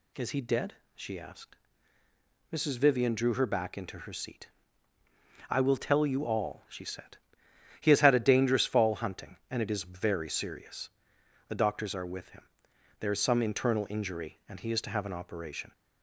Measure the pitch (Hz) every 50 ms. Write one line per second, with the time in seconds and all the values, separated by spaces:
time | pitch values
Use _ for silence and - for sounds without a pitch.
0 | _ _ _ - 123 - - 143 123 117 117 120 185 202 - _ _ _ _ -
1 | - - 98 87 82 82 - - - _ - _ _ _ _ _ _ _ _ _
2 | _ _ _ _ _ _ _ _ _ _ - 156 - 151 131 120 135 147 127 127
3 | 123 120 113 104 117 120 110 120 131 107 107 90 90 90 - 101 95 - - 90
4 | - 104 92 - - - - _ - _ _ _ _ _ _ _ _ _ _ _
5 | _ _ _ _ _ _ _ - - - - 131 131 135 135 127 - - 143 147
6 | 151 147 131 135 - 120 113 110 95 73 - - - _ - - 92 - - -
7 | - - - - _ _ _ _ _ _ _ - - - - - - 151 147 143
8 | 151 143 127 123 107 131 127 131 135 127 131 127 - - - 127 113 110 107 -
9 | 117 104 95 - 85 78 - _ _ _ 131 123 113 98 107 98 - 90 90 90
10 | - 107 101 85 80 76 - - - 92 78 - - - - - - - _ _
11 | _ _ _ _ _ _ _ _ _ _ 110 101 113 104 - - 110 98 - 95
12 | 90 90 90 92 - - - - - _ _ _ _ _ _ _ _ _ _ _
13 | - 101 104 - - - 120 120 117 107 104 - - 123 113 107 101 - 107 107
14 | 104 92 92 85 82 78 - _ _ - 95 90 - 113 113 110 - - 101 110
15 | 95 101 92 87 87 - 90 85 85 78 71 - - - _ _ _ _ _ _